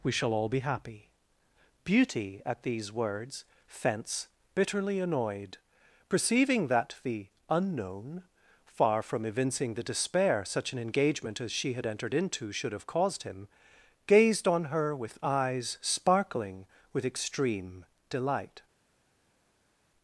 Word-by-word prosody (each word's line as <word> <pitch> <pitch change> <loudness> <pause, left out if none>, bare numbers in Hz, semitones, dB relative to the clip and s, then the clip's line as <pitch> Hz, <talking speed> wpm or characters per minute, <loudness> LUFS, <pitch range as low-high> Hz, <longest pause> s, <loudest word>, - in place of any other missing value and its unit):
We 130 - +1
shall 115 -1 +1
all 110 0 0
be 130 +3 0
happy." 115 -6 -6 0.7
Beauty, 120 - +2
at 125 - -4
these 110 -5 -4
words, 115 +2 -4 0.2
fence - - -2 0.3
bitterly 195 0 +1
annoyed, 110 - -3 0.5
perceiving 235 - +4
that 120 -3 +2
the 110 -6 -5 0.2
Unknown, 155 - -2 0.4
far 110 -1 +2
from 110 +2 -4
evincing 130 +2 -1
the 120 - -6
despair 190 +9 +2
such 135 -4 -2
an 130 - -6
engagement 125 0 0
as 115 -4 -5
she 135 +2 -1
had 125 0 -6
entered 110 +3 -4
into 145 - -1
should - - -3
have 105 - -9
caused 185 +4 0
him, 100 +1 -12 0.6
gazed 210 -1 +8
on 170 -2 +3
her 150 0 -1
with 115 -5 -9
eyes 130 -3 0
sparkling 120 - +1 0.3
with 135 -2 -2
extreme 100 - -2 0.2
delight. - - -3
130 Hz, 125 wpm, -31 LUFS, 110-170 Hz, 0.7 s, gazed